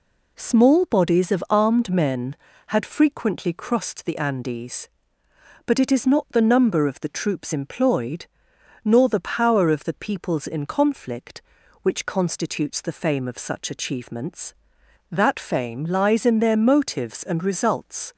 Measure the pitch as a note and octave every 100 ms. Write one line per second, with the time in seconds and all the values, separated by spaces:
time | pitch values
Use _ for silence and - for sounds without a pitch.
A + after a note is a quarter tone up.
0 | _ _ _ - - A3 B3 D#4+ F#4 G#3
1 | F3 F3 F3+ F#3 - G#3 G#3+ A#3 A#3 F3+
2 | D3 C3 B2 - _ _ - G#3+ - -
3 | D4 - A3 - - E3+ - A#3 - -
4 | - D#3 C#3+ C3+ B2 A#2+ A#2+ - - _
5 | _ _ _ _ - - - A#3+ C4 C4
6 | C4 C#4+ - A#3 A3+ B3 A#3+ E3 C#3+ C3+
7 | - - G#3 F3+ - D3 C#3 - C4 E3+
8 | A#2+ E3 - _ _ _ _ - G#3+ A#3
9 | C4 G3+ - - A#3 A3 E3+ D3+ - D#3
10 | - G3+ - D#3 - D#3 C#3+ - D4 C#4
11 | - A#2+ - - _ _ _ _ F#2+ -
12 | - F#3+ F3 - E3 - D3 - - -
13 | E3 C#3+ B2+ - - C3+ - C3+ - B2+
14 | A#2 A#2 A#2 - - _ _ _ _ _
15 | _ E3+ A3+ - - D3+ A#2+ A#2 D#3+ F#3
16 | G3+ A3+ B3 A3+ A3+ A3 A3+ D4 C4+ -
17 | A#2 - - E3 F#3+ F3+ A#3 C#3+ - -
18 | -